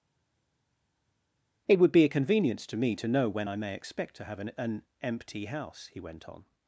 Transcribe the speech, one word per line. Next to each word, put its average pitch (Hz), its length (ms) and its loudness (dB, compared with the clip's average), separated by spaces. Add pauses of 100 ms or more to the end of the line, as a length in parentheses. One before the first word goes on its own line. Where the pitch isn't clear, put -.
(1700)
"It 196 120 8
would 175 100 8
be 165 140 8
a 147 40 6
convenience 143 600 2
to - 80 -8
me 117 180 0
to 113 140 -4
know 123 200 2
when 104 200 -4
I 101 100 -6
may 104 180 -6
expect - 420 -10
to 92 100 -14
have 104 120 -10
an 107 200 -10
an 113 260 -6 (180)
empty 113 440 -8
house," 120 420 -12
he - 120 -14
went 82 280 -14
on. 87 160 -18 (240)